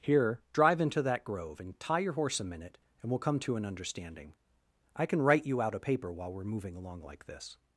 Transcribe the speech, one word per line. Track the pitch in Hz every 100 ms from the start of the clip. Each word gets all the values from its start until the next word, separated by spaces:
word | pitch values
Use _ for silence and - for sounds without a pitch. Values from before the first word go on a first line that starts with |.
Here, | - 147 113 120 _
drive | - 156 170
into | 156 156
that | 135 123
grove | - 98 82 73
and | 92 92
tie | - 165
your | 196
horse | 151 143 -
a |
minute | 95 82 85 - _ _
and | 117
we'll | 123
come | 151 143
to | -
an | 117
understanding. | 101 92 90 - 85 80 76 - _ _ _ _ _
I | -
can | 160 170
write | 139 151 143
you | 127
out | 110
a | 110
paper | - 131 90
while | 87 90
we're | 95
moving | 98 107 95 87
along | 90 87
like | 76 71 -
this." | 73 - - _